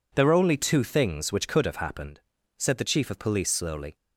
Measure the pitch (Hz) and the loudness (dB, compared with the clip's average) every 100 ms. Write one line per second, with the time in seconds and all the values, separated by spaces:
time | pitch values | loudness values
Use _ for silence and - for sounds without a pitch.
0 | _ - 139 170 185 139 - 156 113 156 | _ 2 4 6 4 2 2 2 2 2
1 | 113 76 - 101 - 156 107 - 85 - | 0 -2 -2 -2 0 0 0 -4 -6 -6
2 | 73 73 _ _ _ _ - 127 110 160 | -12 -14 _ _ _ _ -4 -2 -2 -2
3 | - 101 110 104 87 - 85 76 73 _ | -2 -4 -2 0 0 -2 -4 -6 -10 _
4 | _ | _